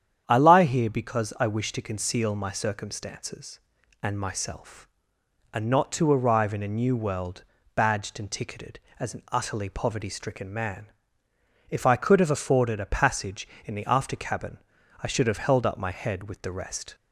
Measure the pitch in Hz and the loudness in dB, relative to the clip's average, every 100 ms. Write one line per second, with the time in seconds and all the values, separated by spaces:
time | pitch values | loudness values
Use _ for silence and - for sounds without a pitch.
0 | _ _ - 123 156 180 160 131 113 113 | _ _ 2 8 10 10 8 2 0 -2
1 | - 120 107 - 117 107 - - - 107 | -4 -2 -2 0 0 0 -4 -6 -8 -6
2 | - 123 110 104 98 - 110 101 104 - | -2 0 0 -2 -4 -4 -6 -6 -10 -10
3 | - - - - - - _ _ _ _ | -12 -12 -12 -12 -16 -20 _ _ _ _
4 | 107 101 95 - - - - - - _ | -6 -4 -4 -6 -8 -10 -16 -20 -20 _
5 | _ _ _ _ _ 113 107 135 - - | _ _ _ _ _ -4 2 2 2 2
6 | 160 139 123 110 104 104 101 110 123 123 | 4 6 6 4 2 -2 -4 0 0 0
7 | 107 92 90 92 _ _ _ - 110 107 | 0 -2 -6 -10 _ _ _ 0 2 2
8 | - - 101 - - - - - _ _ | -4 -10 -10 -8 -8 -10 -16 -16 _ _
9 | 127 - - 123 - 113 98 - 123 107 | -8 -8 -4 -4 -2 -6 -6 -2 -2 -2
10 | 101 - - - 95 107 113 95 101 _ | -8 -8 -12 -10 -10 -6 -6 -8 -16 _
11 | _ _ _ _ _ _ _ 120 131 123 | _ _ _ _ _ _ _ 0 2 2
12 | - 196 170 143 - 131 117 107 98 - | 4 4 4 0 2 2 2 -2 -4 2
13 | 139 - 98 98 - - - 104 104 127 | 2 0 -8 -10 -16 -14 -10 -8 0 0
14 | - - - 101 92 - _ _ _ - | 0 -8 -4 -6 -6 -14 _ _ _ -10
15 | - - 117 101 - 131 113 - 95 - | -4 2 2 2 2 4 2 -2 -6 -6
16 | 120 92 101 - 95 90 - - - - | -6 -6 -8 -10 -8 -8 -8 -10 -12 -20
17 | _ | _